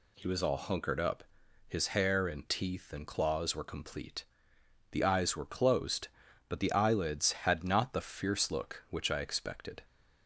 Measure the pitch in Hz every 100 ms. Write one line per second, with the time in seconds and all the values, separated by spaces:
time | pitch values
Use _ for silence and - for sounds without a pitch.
0 | _ - 90 90 85 69 - - - 71
1 | 85 - - - - - - 85 - 104
2 | 95 95 90 76 - - 92 90 - 76
3 | 73 - 80 78 85 78 73 73 73 -
4 | - - - _ _ _ _ _ _ -
5 | 95 95 87 - 71 - 127 113 - -
6 | - - - - _ 85 95 101 110 110
7 | 80 73 - - - 82 90 101 127 82
8 | - - 98 98 - 71 - - - 80
9 | - 73 71 - - - - - - _
10 | _ _